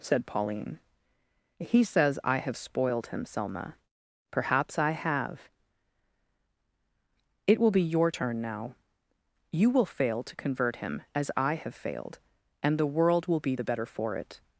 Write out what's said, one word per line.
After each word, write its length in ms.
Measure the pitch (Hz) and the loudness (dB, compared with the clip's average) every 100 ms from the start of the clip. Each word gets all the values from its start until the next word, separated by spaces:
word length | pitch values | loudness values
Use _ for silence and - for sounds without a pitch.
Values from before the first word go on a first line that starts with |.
said 240 | - 131 | 2 0
Pauline. 540 | - 107 104 104 123 156 _ _ _ _ _ _ _ _ | 0 -4 -2 -4 -8 -10 _ _ _ _ _ _ _ _
"He 240 | - 240 | 2 4
says 360 | 226 185 147 135 | 4 4 2 2
I 140 | - 131 | 0 0
have 200 | 147 120 | -2 -6
spoiled 500 | - - 127 120 - | -6 0 0 0 -4
him, 180 | - | -8
Selma. 500 | - - 101 95 - - _ _ _ _ _ | -6 -4 -4 -6 -8 -12 _ _ _ _ _
Perhaps 480 | - 123 131 143 - | -4 2 0 0 0
I 120 | 151 | 0
have. 580 | 156 165 143 120 - - _ _ _ _ _ _ _ _ _ _ _ _ _ _ _ _ _ _ _ - | 0 -2 -2 -4 -8 -18 _ _ _ _ _ _ _ _ _ _ _ _ _ _ _ _ _ _ _ 2
It 120 | 220 | 4
will 120 | 226 | 4
be 100 | 190 | 4
your 300 | 165 165 165 | 2 2 2
turn 320 | - 123 113 | 0 -4 -2
now. 340 | 113 107 113 - _ _ _ _ _ _ _ | -6 -6 -10 -14 _ _ _ _ _ _ _
You 200 | 160 226 | 2 4
will 140 | 254 | 4
fail 380 | 208 - 127 110 | 2 0 0 0
to 120 | - | -6
convert 420 | - 143 131 123 - | -6 -4 0 -2 -2
him 260 | 98 73 - | -6 -6 -4
as 160 | 147 143 | -4 -2
I 200 | - 139 | 0 0
have 200 | 156 - | -2 -6
failed, 440 | - - 62 - - _ _ _ _ | -6 -6 -6 -10 -14 _ _ _ _
and 180 | 147 151 | 0 2
the 80 | 151 | 2
world 400 | 151 170 170 170 | 4 4 4 2
will 120 | 165 | 0
be 160 | 143 | 0
the 120 | 127 | -2
better 220 | 120 117 113 | -2 -2 -4
for 300 | - 113 101 | -4 -4 -4
it. 240 | - - _ | -8 -16 _